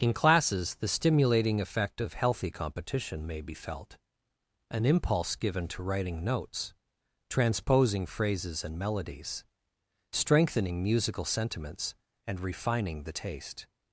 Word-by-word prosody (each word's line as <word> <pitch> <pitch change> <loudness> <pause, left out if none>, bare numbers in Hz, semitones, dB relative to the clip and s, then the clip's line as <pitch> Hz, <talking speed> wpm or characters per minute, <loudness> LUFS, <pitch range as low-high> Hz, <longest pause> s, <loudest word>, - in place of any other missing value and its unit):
In 120 -1 +4
classes 145 - +5
the 110 - -5
stimulating 115 -8 +4
effect 100 +3 -2
of 115 - -4
healthy 125 -7 0
competition 80 - -5
may 80 -2 -6
be 75 +1 -10
felt, - - -11 0.7
an 115 -1 -1
impulse 130 - +3
given 95 -5 -2
to 90 +3 -8
writing 90 -3 -3
notes, - - -3 0.6
transposing 115 -3 +3
phrases 90 -6 -2
and 80 +2 -7
melodies, 100 -1 -4 0.7
strengthening 115 - +3
musical 105 +2 +1
sentiments 90 -10 -3 0.3
and 95 -2 -5
refining 95 -3 -2
the - - -9
taste. - - -8
100 Hz, 120 wpm, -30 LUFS, 90-120 Hz, 0.7 s, classes